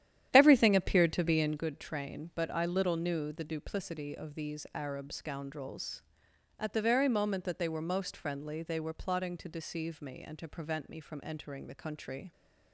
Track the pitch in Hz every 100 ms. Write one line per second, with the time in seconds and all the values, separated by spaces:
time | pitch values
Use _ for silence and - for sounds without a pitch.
0 | _ _ _ 254 294 269 214 196 - 185
1 | 165 170 165 160 151 151 165 147 - 151
2 | 139 - 165 - 165 165 175 180 185 165
3 | 175 170 151 151 156 156 - 202 - 156
4 | 147 143 156 147 151 151 - - 147 139
5 | 139 - - 139 139 143 131 104 - -
6 | _ _ _ _ _ - 214 220 220 247
7 | 277 214 208 190 180 170 165 160 165 190
8 | 185 - 147 143 151 156 165 160 156 160
9 | - 180 180 175 165 160 - 170 160 156
10 | 139 131 - 156 160 - 156 156 - 160
11 | - 147 - 156 - 139 135 139 - 151
12 | - 135 170 _ _ _ _